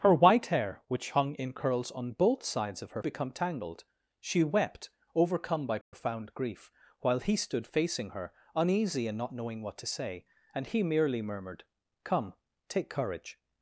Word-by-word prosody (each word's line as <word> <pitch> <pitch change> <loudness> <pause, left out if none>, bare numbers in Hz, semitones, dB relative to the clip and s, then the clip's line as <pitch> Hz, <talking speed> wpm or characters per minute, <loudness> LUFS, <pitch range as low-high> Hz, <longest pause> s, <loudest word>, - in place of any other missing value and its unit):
Her 195 -3 +10
white 185 +8 +9
hair, 170 -3 0
which 125 -1 -3
hung 140 +1 +3
in 130 -2 -5
curls 125 -3 0
on 125 -1 -6
both 230 - +4
sides 100 -4 -2
of - - -11
her - - -5
become 135 -3 -3
tangled. 150 - -4 0.4
She 170 - +3
wept, 200 +7 +1 0.2
overcome 165 -3 +2
by 110 - +1
profound 110 0 -6
grief, 120 -8 -5 0.3
while 125 0 +3
he 205 +10 +2
stood 115 - -1
facing 155 - 0
her, 90 -3 -8 0.2
uneasy 170 - +3
and 110 -1 -4
not 120 +3 -4
knowing 115 -2 -6
what 100 -2 -8
to - - -9
say, 90 -2 -4 0.3
and 135 - -2
he 225 - +1
merely 155 - +3
murmured: 100 -4 -7 0.4
"Come, - - 0 0.4
take - - -1
courage." - - -4
130 Hz, 170 wpm, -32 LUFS, 115-170 Hz, 0.4 s, Her